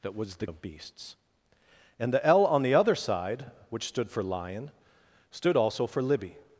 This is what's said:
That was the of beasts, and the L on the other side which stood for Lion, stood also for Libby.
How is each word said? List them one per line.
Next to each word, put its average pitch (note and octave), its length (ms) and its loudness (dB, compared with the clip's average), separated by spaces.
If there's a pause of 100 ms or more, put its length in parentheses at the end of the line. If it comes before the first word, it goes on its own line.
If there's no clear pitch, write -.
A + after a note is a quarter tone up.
That G2 140 -8
was G#2 220 -8
the - 100 -6
of D#2+ 160 -12
beasts, - 540 -16 (840)
and A#2+ 140 -2
the C3 120 2
L F#3 200 8
on D3 160 2
the C3 140 2
other G3+ 200 4
side G2+ 520 -4 (220)
which A2+ 180 -8
stood A#2 240 -4
for A2 100 -4
Lion, F#2+ 520 -6 (580)
stood - 240 0
also A#2 320 2
for C3 160 -4
Libby. A#2+ 320 -2 (240)